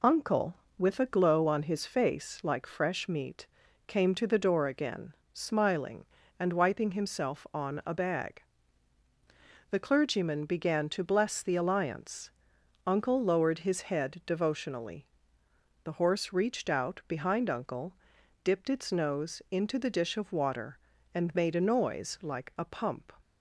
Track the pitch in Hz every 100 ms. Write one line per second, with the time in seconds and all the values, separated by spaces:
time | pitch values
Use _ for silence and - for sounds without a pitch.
0 | 240 320 - 151 - - _ - 185 -
1 | 254 190 175 156 156 151 147 156 - -
2 | 151 - - - 170 127 - - 156 185
3 | - 160 131 - - _ _ _ - 208
4 | 185 185 220 220 190 170 139 135 135 -
5 | 185 - _ - - 220 208 170 131 113
6 | - _ _ _ 180 175 180 202 214 185
7 | 202 - 139 147 - 156 139 143 - 165
8 | 180 156 - - _ _ _ _ _ _
9 | _ _ _ _ - - _ 196 - 285
10 | 302 202 170 151 151 175 175 156 151 -
11 | 175 202 214 - - 175 175 196 147 98
12 | - - - _ _ _ _ _ - 196
13 | 233 254 202 170 160 160 196 185 - 170
14 | 139 170 - 170 160 151 - 127 113 80
15 | _ _ _ _ _ _ _ _ - 151
16 | 175 196 - 185 226 - - 143 127 -
17 | _ 160 165 220 226 123 131 127 170 _
18 | _ _ _ _ - 190 - 269 - 175
19 | 151 143 160 - - 185 208 269 254 185
20 | 170 - 202 175 139 123 113 - _ _
21 | _ 175 170 180 170 170 190 247 143 -
22 | - - 156 127 - - 170 - - 127
23 | - - _ _